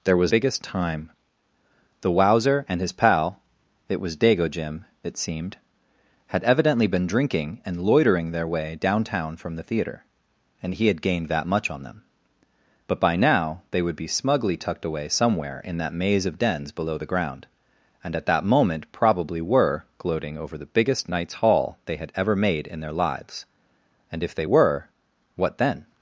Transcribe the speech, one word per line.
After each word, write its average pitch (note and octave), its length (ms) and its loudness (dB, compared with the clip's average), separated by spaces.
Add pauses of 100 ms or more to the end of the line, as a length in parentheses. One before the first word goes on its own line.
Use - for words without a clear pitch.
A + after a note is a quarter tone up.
There F#2 140 4
was F2 160 4
biggest A#2 320 0
time. E2 480 -4 (920)
The F#2+ 80 2
Wowzer A2+ 580 4
and F2+ 120 -2
his F2+ 120 -4
pal F2+ 480 2 (480)
it F#2+ 120 0
was E2+ 160 -6
Dago F2 340 4
Jim D#2+ 340 -6 (180)
it E2+ 140 -8
seemed E2+ 400 -8 (680)
had - 180 -2
evidently B2+ 420 4
been F2+ 200 2
drinking F#2 580 0
and F2 160 -6
loitering G2 500 4
their E2 160 -4
way D#2+ 340 -4
downtown F#2+ 560 -2
from E2+ 180 -10
the E2 80 -8
theatre, - 420 -4 (580)
and F2+ 120 -6
he G#2+ 140 2
had F2 120 0
gained E2+ 280 -2
that D#2+ 180 -2
much G2 240 -2
on C#2+ 120 -10
them; A1+ 200 -16 (840)
but F2+ 140 -2
by E2+ 160 2
now F2+ 540 2
they F2+ 100 0
would E2+ 160 -2
be D#2+ 220 -6
smugly A#2 400 0
tucked - 260 -6
away D#2 240 -6
somewhere D#2 560 0
in F2 140 -6
that D#2+ 160 -4
maze F#2+ 320 2
of D#2+ 100 -4
dens E2 340 -2
below D#2+ 280 -6
the D2+ 80 -8
ground, D#2 400 -4 (560)
and E2 120 -6
at D#2+ 120 -4
that E2 180 2
moment G2+ 480 0
probably F2+ 480 0
were E2+ 460 0 (100)
gloating D#2 400 -4
over D2+ 220 -10
the D2 180 -6
biggest A#2 320 0
night's F2 260 -4
haul F2+ 520 2
they D#2+ 100 -4
had D#2 180 -10
ever G2 220 0
made F#2 300 0
in E2 140 -10
their D#2 120 -8
lives! D#2+ 540 -4 (680)
And E2 100 -6
if E2+ 120 -6
they D#2+ 100 -4
were! F2 460 2 (480)
What F#2 220 -2
then? A#2+ 260 -2 (180)